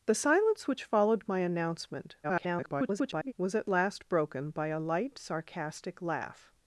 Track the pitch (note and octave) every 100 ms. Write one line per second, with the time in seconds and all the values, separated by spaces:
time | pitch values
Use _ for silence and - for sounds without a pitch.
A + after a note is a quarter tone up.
0 | - A3 C#4+ E4+ A4 G#4+ - C4 - G#3+
1 | G#3 A3+ - F#3 F3 E3+ E3 E3 - C#3+
2 | - - D3+ E3+ F3+ F3 - C#3 C3+ G3+
3 | C4+ D#3+ C4 - F#3 G#3 - F3+ G3 -
4 | - F3 D3+ C3 D3 D#3 D#3 D#3 D#3+ E3
5 | C4 - - D#3+ D#3+ F3+ D#3 - F#3+ -
6 | E3+ D3 - - - _